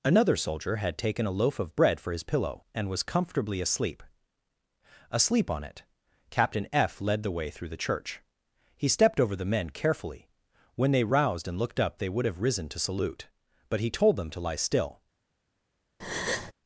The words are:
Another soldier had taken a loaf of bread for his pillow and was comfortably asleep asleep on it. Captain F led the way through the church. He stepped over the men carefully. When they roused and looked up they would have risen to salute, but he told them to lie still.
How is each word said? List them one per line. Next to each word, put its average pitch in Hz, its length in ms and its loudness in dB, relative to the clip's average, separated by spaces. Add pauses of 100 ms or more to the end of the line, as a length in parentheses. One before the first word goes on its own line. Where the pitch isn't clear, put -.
Another 190 320 6
soldier 85 420 -2
had 92 200 -2
taken 110 300 0
a 98 40 0
loaf 107 280 2
of 90 160 -4
bread 117 240 4
for - 120 -6
his 85 120 -4
pillow 87 500 -2
and 104 160 -4
was 95 140 -4
comfortably 110 580 -2
asleep 87 420 -2 (1080)
asleep 214 380 2
on 76 100 -2
it. - 220 -12 (460)
Captain 110 420 0
F 135 300 0
led 104 200 0
the 107 100 -2
way 80 200 -4
through - 160 -8
the 80 80 -6
church. - 460 -4 (560)
He 143 100 -2
stepped 220 320 4
over 104 160 2
the 92 160 -2
men 90 180 -2
carefully. 82 600 -4 (460)
When 135 160 2
they 127 120 4
roused 113 460 2
and 87 100 -4
looked 123 220 0
up 87 160 0
they 98 100 -2
would 101 160 -2
have 95 160 -2
risen 98 300 0
to - 100 -10
salute, 92 480 -4 (420)
but 110 100 -2
he 117 100 -2
told 202 260 4
them 85 140 -4
to 80 100 -10
lie 82 180 -4
still. - 440 -2 (1600)